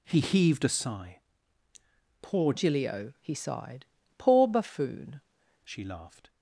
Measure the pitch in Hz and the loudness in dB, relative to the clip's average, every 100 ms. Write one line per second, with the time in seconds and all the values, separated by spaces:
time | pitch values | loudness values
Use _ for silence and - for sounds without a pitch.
0 | - 170 - 196 170 139 123 - 127 104 | 2 0 4 4 4 4 0 -2 -6 -10
1 | 92 87 _ _ _ _ _ - _ _ | -16 -20 _ _ _ _ _ -20 _ _
2 | _ _ - 196 151 135 175 143 127 101 | _ _ -6 0 0 2 0 0 -2 -6
3 | 107 _ - 147 - 123 - 127 - _ | -10 _ -10 -8 -6 -8 -10 -16 -20 _
4 | _ _ - 254 262 226 - - 135 - | _ _ 4 6 6 2 -4 -6 -6 -6
5 | - 139 _ _ _ _ - - 95 87 | -14 -18 _ _ _ _ -18 -12 -10 -12
6 | 80 - _ _ | -14 -20 _ _